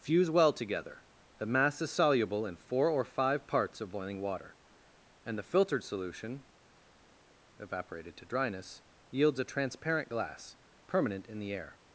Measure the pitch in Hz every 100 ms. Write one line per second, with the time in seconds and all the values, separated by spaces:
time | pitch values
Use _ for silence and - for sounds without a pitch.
0 | - 165 175 165 156 - 107 92 - -
1 | - - - - 110 127 143 - 160 -
2 | 156 131 104 104 107 85 - 127 156 147
3 | 123 - 131 143 - 139 101 - 98 101
4 | 98 98 98 92 - - - - - -
5 | _ _ - 107 - 185 190 135 - 101
6 | 92 - 113 139 - _ _ _ - -
7 | - - _ _ _ - 104 92 - 82
8 | 82 - 90 123 131 95 - - - -
9 | - 131 151 131 127 - 135 - 160 160
10 | - 117 85 - - - - - - 185
11 | 127 98 - 107 101 98 76 - _